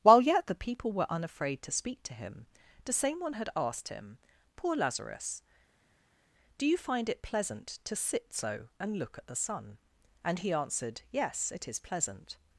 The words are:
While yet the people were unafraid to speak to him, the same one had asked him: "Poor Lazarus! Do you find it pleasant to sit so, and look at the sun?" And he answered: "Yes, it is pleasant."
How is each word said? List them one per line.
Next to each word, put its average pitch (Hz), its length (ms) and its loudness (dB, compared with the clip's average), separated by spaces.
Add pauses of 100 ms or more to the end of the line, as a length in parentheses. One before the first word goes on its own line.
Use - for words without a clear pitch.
While 226 180 12
yet 330 260 4
the 185 80 -2
people 240 360 -6
were 196 200 0
unafraid 160 520 -4
to - 80 -10
speak - 320 -4
to - 100 -12
him, 110 340 -12 (380)
the 254 80 -2
same 294 260 0
one 330 140 -4
had 220 220 -6
asked 120 340 -2
him: 104 320 -12 (380)
"Poor 339 200 0
Lazarus! - 640 -4 (1160)
Do 277 80 0
you 330 120 4
find 240 320 -2
it - 120 -4
pleasant - 640 -4
to 110 120 -6
sit - 380 -2
so, 110 340 -6 (100)
and 208 200 -4
look 131 200 -6
at - 100 -16
the 123 80 -10
sun?" 107 420 -6 (460)
And 175 160 0
he 190 120 0
answered: 131 580 -2
"Yes, - 420 -4
it - 160 -10
is 117 120 -8
pleasant." - 580 -6 (220)